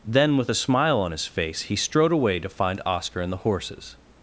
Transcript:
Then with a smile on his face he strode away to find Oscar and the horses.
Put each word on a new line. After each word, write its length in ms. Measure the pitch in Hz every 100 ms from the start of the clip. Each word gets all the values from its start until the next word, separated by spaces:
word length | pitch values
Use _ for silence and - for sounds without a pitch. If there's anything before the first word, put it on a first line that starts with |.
Then 340 | 107 123 151 139
with 140 | 120
a 60 |
smile 440 | 113 - 131 160 127
on 120 | 90
his 140 | 78
face 380 | - - 80 80
he 120 | -
strode 360 | 101 - 156 160
away 280 | 165 113 90
to 100 | 90
find 320 | - 95 95
Oscar 360 | 92 87 - 92
and 120 | 90
the 40 | 92
horses. 600 | 113 92 - - - - - -